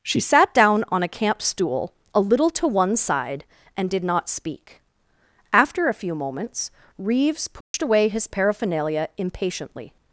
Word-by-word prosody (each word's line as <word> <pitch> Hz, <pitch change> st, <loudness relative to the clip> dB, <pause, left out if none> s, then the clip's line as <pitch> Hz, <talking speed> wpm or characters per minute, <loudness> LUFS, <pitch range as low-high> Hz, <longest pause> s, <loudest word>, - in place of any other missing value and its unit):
She -, -, 0 dB
sat 355 Hz, +6 st, +5 dB
down 215 Hz, -2 st, +6 dB
on 185 Hz, -1 st, +1 dB
a -, -, 0 dB
camp 210 Hz, +5 st, -2 dB
stool 170 Hz, -4 st, -2 dB, 0.2 s
a 210 Hz, -, +4 dB
little 240 Hz, +11 st, +3 dB
to 335 Hz, 0 st, 0 dB
one 195 Hz, -5 st, +2 dB
side 140 Hz, -, -2 dB, 0.3 s
and 190 Hz, -1 st, -2 dB
did 190 Hz, -1 st, -2 dB
not 175 Hz, -1 st, -1 dB
speak. -, -, -8 dB, 0.7 s
After 350 Hz, -4 st, +5 dB
a 240 Hz, -, +2 dB
few 185 Hz, -6 st, -7 dB
moments 145 Hz, -, -6 dB, 0.3 s
Reeves 260 Hz, +10 st, 0 dB
pushed -, -, -9 dB
away 215 Hz, -7 st, +3 dB
his 220 Hz, 0 st, -4 dB
paraphernalia 175 Hz, -7 st, -1 dB
impatiently. 185 Hz, -1 st, -7 dB
200 Hz, 155 wpm, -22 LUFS, 175-225 Hz, 0.7 s, down